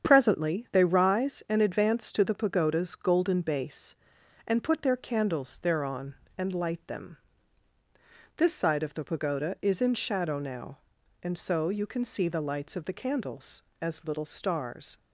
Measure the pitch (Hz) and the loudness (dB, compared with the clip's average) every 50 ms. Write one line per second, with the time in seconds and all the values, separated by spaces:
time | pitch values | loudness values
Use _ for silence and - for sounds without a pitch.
0 | - - 277 269 247 226 175 - 156 156 165 220 240 _ - 185 180 170 175 180 | 8 8 8 8 8 6 4 4 2 -2 -2 -2 -6 _ 4 4 6 6 6 4
1 | 185 190 196 226 262 285 - - - - 214 220 214 196 185 214 208 214 226 240 | 6 4 4 2 0 -2 -4 -8 -4 0 2 4 4 4 4 2 2 2 2 0
2 | - - - - 196 180 208 - 226 196 - 185 160 156 151 165 180 175 - _ | -4 -4 2 2 2 2 2 -2 -2 0 2 2 2 2 2 0 -2 -2 -8 _
3 | - 185 175 180 185 190 185 180 170 160 147 139 127 143 - - - - - _ | 0 2 2 4 2 2 0 0 0 0 -2 -2 -4 -6 -8 -10 -12 -12 -14 _
4 | _ _ _ _ _ _ _ - - - 226 233 - - 320 311 - 269 254 254 | _ _ _ _ _ _ _ -20 -4 -2 -2 -2 2 0 0 2 2 0 0 0
5 | - - 240 220 214 202 170 147 131 - - - - 175 165 156 143 139 139 131 | -2 -4 0 0 2 0 0 -2 -4 -8 -12 -4 0 0 0 2 0 -2 -4 -6
6 | 135 139 - _ _ _ _ - 185 190 180 175 175 165 170 160 _ - 117 107 | -8 -10 -12 _ _ _ _ -6 -4 -4 -2 -2 -2 -2 -4 -6 _ -12 -10 -10
7 | 95 - 160 _ _ _ _ _ _ _ _ _ _ _ _ _ _ _ _ _ | -10 -14 -18 _ _ _ _ _ _ _ _ _ _ _ _ _ _ _ _ _
8 | _ _ - - - _ _ - 320 349 - - - 165 151 147 151 151 - - | _ _ -20 -20 -20 _ _ 2 2 2 2 2 2 2 2 2 -2 -4 -4 -8
9 | 147 - 170 147 - 147 143 139 147 165 208 _ - 202 190 - 254 247 247 - | -4 -4 -4 -2 -2 -2 -2 0 -2 -4 -4 _ 0 0 2 2 2 0 0 -2
10 | - - 214 190 180 156 147 143 143 139 127 123 - - 135 _ _ _ _ _ | -2 -2 -2 -2 0 -2 -2 -4 -4 -6 -6 -8 -8 -10 -14 _ _ _ _ _
11 | _ _ _ _ - 175 180 170 - - 180 160 156 170 208 208 202 - - 247 | _ _ _ _ -6 -6 -6 -4 -2 -2 0 0 0 0 0 -2 -4 -4 -2 -4
12 | 240 - - - 185 170 156 - 151 143 143 147 143 - - 185 160 - 180 - | -4 -4 -2 0 0 0 0 -2 -2 -2 -4 -4 -6 -6 -8 -6 -6 -6 -8 -4
13 | - 254 285 269 - 135 120 135 - - - - _ _ _ _ 165 170 160 - | -4 -2 -2 -2 -4 -4 -8 -8 -10 -12 -14 -14 _ _ _ _ -6 -6 -6 -6
14 | - 156 151 151 151 - - - - 196 175 156 131 120 - - - - - _ | -6 -4 -4 -4 -4 -6 -8 -4 -2 -2 -2 -2 -4 -6 -10 -12 -14 -14 -16 _
15 | _ _ | _ _